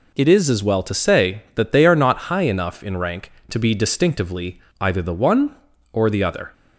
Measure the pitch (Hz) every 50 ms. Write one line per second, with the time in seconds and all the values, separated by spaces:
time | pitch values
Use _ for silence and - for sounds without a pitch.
0 | _ _ _ - 135 151 185 214 175 143 123 98 98 104 101 95 92 - 98 -
1 | - - 202 151 98 92 98 107 - _ _ - 110 - - 139 156 170 175 151
2 | 139 127 - - - - 170 196 185 127 98 92 87 87 - - - 101 95 90
3 | 90 87 87 92 - - - - _ - - 117 110 113 110 98 107 95 - -
4 | 175 175 139 - 95 87 92 90 90 90 - - _ _ _ _ 98 95 90 95
5 | 85 90 85 87 117 156 220 262 285 285 - - _ _ _ _ _ _ - 113
6 | 113 110 104 98 95 87 - - - - _ _ _ _ _